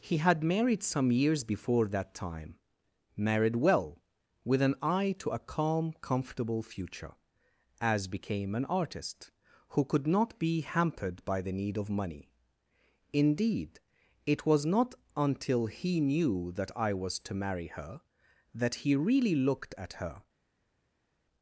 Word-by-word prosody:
He 170 Hz, -, -1 dB
had 165 Hz, 0 st, +4 dB
married 210 Hz, +6 st, +3 dB
some 130 Hz, -4 st, +2 dB
years 145 Hz, +4 st, +4 dB
before 115 Hz, +1 st, +1 dB
that 95 Hz, -1 st, -4 dB
time, 80 Hz, -3 st, -9 dB, 0.6 s
married 110 Hz, +2 st, +2 dB
well 120 Hz, -, +3 dB, 0.4 s
with 130 Hz, +3 st, +3 dB
an 135 Hz, 0 st, +4 dB
eye 195 Hz, +2 st, +1 dB
to -, -, -3 dB
a -, -, -3 dB
calm 160 Hz, +1 st, -1 dB
comfortable 125 Hz, -3 st, -2 dB
future, 95 Hz, -6 st, -10 dB, 0.7 s
as 110 Hz, -4 st, +1 dB
became 100 Hz, +1 st, -4 dB
an 130 Hz, +4 st, -1 dB
artist 175 Hz, -1 st, -4 dB, 0.4 s
who 145 Hz, -, +2 dB
could 150 Hz, +2 st, 0 dB
not 205 Hz, +8 st, +2 dB
be 165 Hz, 0 st, +1 dB
hampered 145 Hz, -, -1 dB
by 95 Hz, -2 st, -2 dB
the 95 Hz, -, -5 dB
need 100 Hz, +2 st, -3 dB
of 105 Hz, -1 st, -3 dB
money. 100 Hz, -8 st, -5 dB, 0.8 s
Indeed, 150 Hz, +9 st, +2 dB, 0.5 s
it 145 Hz, 0 st, +1 dB
was 155 Hz, -1 st, +5 dB
not 240 Hz, +9 st, +2 dB, 0.2 s
until 135 Hz, -4 st, +1 dB
he 170 Hz, +10 st, -1 dB
knew 135 Hz, -, +1 dB
that 95 Hz, +1 st, -4 dB
I 110 Hz, -3 st, 0 dB
was 95 Hz, -1 st, -3 dB
to 110 Hz, -, -8 dB
marry 95 Hz, -3 st, -4 dB
her -, -, -12 dB, 0.5 s
that 120 Hz, +1 st, 0 dB
he 145 Hz, -1 st, +3 dB
really 220 Hz, -, +4 dB
looked 135 Hz, -1 st, 0 dB
at -, -, -10 dB
her. -, -, -9 dB
130 Hz, 145 wpm, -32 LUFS, 100-160 Hz, 0.8 s, was